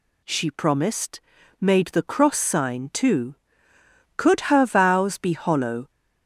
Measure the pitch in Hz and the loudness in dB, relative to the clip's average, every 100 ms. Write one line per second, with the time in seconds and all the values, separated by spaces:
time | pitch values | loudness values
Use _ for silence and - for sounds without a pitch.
0 | _ _ - - 160 - 160 139 175 - | _ _ -10 -6 -6 -2 0 0 -2 -4
1 | - - _ _ _ _ 190 190 185 175 | -10 -14 _ _ _ _ 2 2 2 -2
2 | - - 294 - - 165 131 123 135 - | -4 2 2 2 -2 -2 -2 -4 -8 -2
3 | 262 165 120 - _ _ _ _ _ _ | 0 0 -2 -12 _ _ _ _ _ _
4 | _ - 311 381 - 285 254 202 185 185 | _ 0 2 2 2 2 4 4 4 2
5 | 196 - 185 165 - 151 120 117 127 _ | -2 -4 -4 -4 0 0 0 -6 -10 _
6 | _ _ | _ _